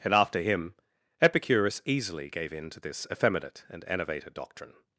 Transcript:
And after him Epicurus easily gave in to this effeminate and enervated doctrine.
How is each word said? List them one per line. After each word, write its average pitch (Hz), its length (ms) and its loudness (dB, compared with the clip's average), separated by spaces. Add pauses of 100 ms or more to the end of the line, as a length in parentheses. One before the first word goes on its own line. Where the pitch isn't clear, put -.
And 98 100 4
after 104 260 6
him 87 360 0 (460)
Epicurus 127 640 2
easily 98 440 -4
gave 80 220 -6
in 78 200 -8
to - 80 -16
this - 320 -10
effeminate - 580 -2
and 87 180 -14
enervated 80 460 -6
doctrine. - 400 -14 (260)